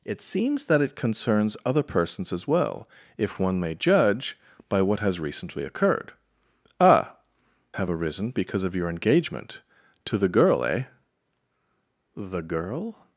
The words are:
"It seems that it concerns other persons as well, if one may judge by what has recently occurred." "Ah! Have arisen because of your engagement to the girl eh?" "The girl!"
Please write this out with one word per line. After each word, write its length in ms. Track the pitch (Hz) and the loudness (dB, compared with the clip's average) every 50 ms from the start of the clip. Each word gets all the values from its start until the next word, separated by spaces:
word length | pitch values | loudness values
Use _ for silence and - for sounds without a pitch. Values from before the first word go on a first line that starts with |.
| _ | _
"It 180 | - 104 - | -8 -8 -8
seems 440 | - - - 196 220 277 294 277 - | -8 -6 -2 -2 0 0 -2 -4 0
that 160 | - 160 143 | 2 2 2
it 140 | 143 127 - | 2 0 -2
concerns 600 | - - 117 110 - - 120 107 107 107 107 104 - _ | -2 -2 -2 -2 0 0 2 4 4 4 2 -2 -2 _
other 200 | 123 135 151 139 | 0 0 0 0
persons 500 | - - 95 85 82 - - 92 - 92 | 2 0 0 0 0 -4 -8 -6 -6 -6
as 140 | 87 - | -6 -2
well, 420 | - 147 175 151 55 50 - - _ - - - _ _ | 0 0 0 0 -2 -4 -10 -14 _ -20 -20 -20 _ _
if 220 | - 110 98 - - | -4 -4 -4 -2 -2
one 200 | 95 92 95 92 | 0 0 0 -2
may 160 | 87 82 80 | -2 -4 -4
judge 640 | - - 170 196 185 123 104 101 123 - - - _ _ - - - _ | -2 0 2 4 4 4 4 2 0 -4 -12 -12 _ _ -20 -20 -20 _
by 140 | _ 104 98 | _ 2 2
what 180 | 95 95 104 101 | 2 2 2 0
has 200 | 107 101 90 85 | 0 -2 0 0
recently 440 | 78 73 71 - - 87 - 76 71 | -4 -6 -6 -8 -10 -8 -8 -8 -8
occurred." 500 | - _ - 196 196 151 - - - - _ _ _ _ _ _ _ _ _ _ _ _ _ | -8 _ 0 0 2 0 0 -4 -10 -18 _ _ _ _ _ _ _ _ _ _ _ _ _
"Ah! 380 | 180 185 143 85 - - - _ _ _ _ _ _ _ _ _ _ _ - | 8 8 8 6 4 -2 -14 _ _ _ _ _ _ _ _ _ _ _ -4
Have 160 | - 98 87 | -4 -2 -2
arisen 440 | 85 82 82 78 78 - 101 120 | -2 -2 -2 -4 -2 -4 -6 -4
because 320 | 131 104 90 - - 98 95 | -2 -4 -4 -2 -2 -2 -2
of 100 | 92 92 | -2 -2
your 140 | 92 87 85 | -2 -4 -4
engagement 760 | 85 82 - 107 131 175 156 - 80 58 - - - - _ _ _ _ _ _ _ _ _ | -4 0 2 4 4 4 2 0 -8 -10 -10 -12 -20 -20 _ _ _ _ _ _ _ _ _
to 120 | - - 101 | -4 0 0
the 100 | 98 92 | 0 2
girl 360 | 87 107 156 190 120 65 62 | 4 4 4 4 4 2 0
eh?" 220 | 62 76 113 131 - _ _ _ _ _ _ _ _ _ _ _ _ _ _ _ _ _ _ _ _ _ _ _ _ _ | -2 -2 -2 -4 -8 _ _ _ _ _ _ _ _ _ _ _ _ _ _ _ _ _ _ _ _ _ _ _ _ _
"The 260 | - 104 92 92 87 | -14 -10 -6 -6 -6
girl!" 540 | 82 82 85 80 85 92 117 160 208 233 214 _ _ _ _ | -6 -4 -6 -4 -4 -6 -8 -8 -8 -10 -12 _ _ _ _